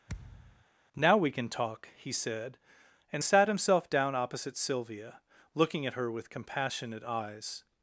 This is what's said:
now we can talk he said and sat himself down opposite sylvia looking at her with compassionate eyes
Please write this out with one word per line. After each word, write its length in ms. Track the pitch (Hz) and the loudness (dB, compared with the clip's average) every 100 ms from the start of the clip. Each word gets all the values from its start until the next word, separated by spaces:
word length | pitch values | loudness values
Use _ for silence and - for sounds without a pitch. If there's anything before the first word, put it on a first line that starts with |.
| _ - - - - _ _ _ _ - | _ -10 -10 -20 -20 _ _ _ _ 2
now 200 | 156 214 | 6 6
we 140 | 151 | 4
can 180 | - 113 | 0 -6
talk 380 | - 117 113 - | -2 -4 -4 -16
he 160 | - 139 | -14 -6
said 480 | 120 131 110 123 127 _ - - _ _ | -4 -2 -4 -8 -12 _ -20 -20 _ _
and 120 | 147 | -4
sat 260 | - 196 202 | 6 6 6
himself 420 | 208 - 180 - | 2 4 4 4
down 240 | 143 135 | 0 2
opposite 420 | 131 123 135 143 - | 0 -2 -4 -8 -4
sylvia 640 | - 127 117 104 113 - _ - _ | -2 -2 -4 -10 -12 -18 _ -20 _
looking 320 | 143 160 165 | 0 2 2
at 100 | 135 | -4
her 160 | 127 120 | -4 -4
with 200 | 113 - | -4 -8
compassionate 720 | 131 107 151 135 - 120 110 | -12 -8 -4 -4 -4 -8 -10
eyes 600 | 120 113 107 107 - - _ _ | -4 -4 -6 -10 -10 -12 _ _